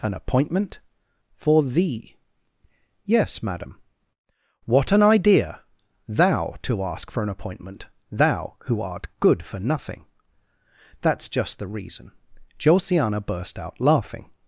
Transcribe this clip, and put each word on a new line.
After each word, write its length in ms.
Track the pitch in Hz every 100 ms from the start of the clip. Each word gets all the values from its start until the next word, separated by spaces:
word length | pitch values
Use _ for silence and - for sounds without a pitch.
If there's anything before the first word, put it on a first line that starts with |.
"An 120 | 110
appointment? 640 | 95 - 127 147 180 202 - _ _ _ _ _
for 260 | _ 151 156
thee!" 560 | 139 131 190 120 - _ _ _ _ _ _ _ _ _
"Yes, 400 | - 226 - -
madam." 360 | 107 90 - - _ _ _ _ _ _ _ _
"What 260 | - 127 -
an 120 | 208
idea! 580 | 208 220 208 180 82 - _ _ _ _ -
thou 480 | 110 185 117 82 -
to 200 | - 107
ask 300 | 95 82 -
for 100 | -
an 80 | 104
appointment! 580 | 98 101 90 95 98 - _ _
thou, 460 | 104 156 95 - _ -
who 140 | 110
art 280 | 95 90 - _
good 240 | 190 117
for 160 | - 98
nothing." 460 | 104 156 - - _ _ _ _ _ _ _ _ _ -
"That's 260 | 170 - -
just 320 | 131 107 -
the 80 | 95
reason." 460 | 104 90 - - _ _ - - -
Josiana 640 | 147 185 - 175 113 104
burst 400 | - 90 90 -
out 220 | 85 _
laughing. 500 | 131 151 - 85 - _